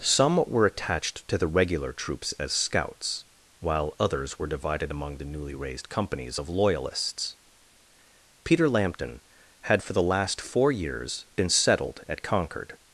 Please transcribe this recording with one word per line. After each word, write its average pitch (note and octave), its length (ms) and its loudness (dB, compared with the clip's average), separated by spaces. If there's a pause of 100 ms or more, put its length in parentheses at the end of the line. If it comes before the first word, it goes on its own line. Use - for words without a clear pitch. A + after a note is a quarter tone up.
Some D#3 440 4
were A2+ 180 4
attached - 600 -2
to - 100 0
the F2+ 80 2
regular E2 480 2
troops - 460 -6
as C2+ 120 -4
scouts, - 760 -4 (340)
while D#2 400 0
others C#2 400 0
were D#2 80 -4
divided D2+ 420 -2
among C#2+ 280 -6
the C#2 80 -8
newly C#2+ 280 -8
raised C2+ 360 -10
companies - 500 -4
of D2+ 100 -6
loyalists. F2 880 -2 (1080)
Peter D#3+ 240 6
Lambton F2+ 500 0 (440)
had G#2 200 2
for - 80 -10
the G2 100 4
last F#2 380 2
four C3+ 320 2
years C2+ 540 -6 (100)
been F#2 140 2
settled - 580 2
at - 140 -6
Concord. - 560 -2 (160)